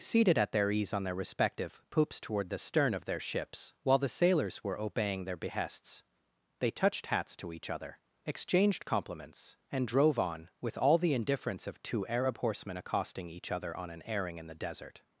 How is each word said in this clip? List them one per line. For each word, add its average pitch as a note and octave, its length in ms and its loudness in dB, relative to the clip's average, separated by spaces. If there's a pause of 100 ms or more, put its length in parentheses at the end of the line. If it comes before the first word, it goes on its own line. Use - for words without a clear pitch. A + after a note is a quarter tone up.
Seated G#3 340 6
at G#2+ 160 4
their G#2 200 4
ease G#2 220 2
on G2 100 0
their F#2 100 0
respective F#2 760 0
"poops" - 280 2
toward G2+ 300 -2
the F#2+ 80 -2
stern C3 380 2
of F2 100 -6
their F2 140 -2
ships, - 540 -4 (100)
while C3 160 4
the B2+ 100 0
sailors E3 540 2
were G2 180 -2
obeying G2+ 440 0
their F2+ 120 -4
behests; - 640 -6 (560)
they A#2 140 2
touched - 340 0
hats - 300 -2
to E2+ 180 -8
each E2 160 -8
other, D2+ 300 -6 (260)
exchanged F#3 580 2
compliments, D#2+ 760 -4 (140)
and C3 160 0
drove C3+ 300 4
on, E2+ 320 -2 (100)
with A#2 160 -4
all C#3 220 4
the D#3+ 160 2
indifference A#2+ 540 -2
of - 160 -10
two G2+ 240 0
Arab A#2+ 320 0
horsemen G#2 380 -2
accosting F#2 520 -4
each E2+ 220 -8
other F2 260 -4
on F2 140 -6
an E2 160 -10
airing F2+ 320 -4
in E2 80 -10
the D#2+ 80 -10
Desert. E2 480 -8 (160)